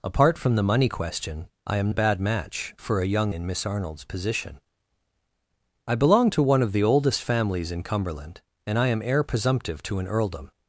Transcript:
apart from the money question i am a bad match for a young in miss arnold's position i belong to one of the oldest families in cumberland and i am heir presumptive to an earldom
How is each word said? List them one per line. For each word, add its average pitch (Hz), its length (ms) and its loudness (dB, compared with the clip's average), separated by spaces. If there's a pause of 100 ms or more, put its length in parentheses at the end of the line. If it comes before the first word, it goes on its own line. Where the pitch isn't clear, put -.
apart 139 360 2
from 123 160 2
the 107 80 4
money 113 260 4
question 80 580 -6 (200)
i 101 100 0
am 101 140 2
a 104 40 0
bad 104 280 0
match 98 560 -4
for 101 240 -2
a 92 60 0
young 104 260 0
in 85 140 -6
miss 90 200 -4
arnold's 95 380 -6
position 92 560 -6 (1300)
i 120 80 0
belong 190 360 6
to 156 100 2
one 135 200 4
of 104 120 0
the 104 100 2
oldest 135 400 2
families 95 480 0
in 87 100 -4
cumberland 85 600 -6 (240)
and 107 120 0
i 127 100 2
am 110 140 0
heir 131 220 0
presumptive 117 600 -2
to 98 140 -4
an 92 100 -4
earldom 98 440 -2 (160)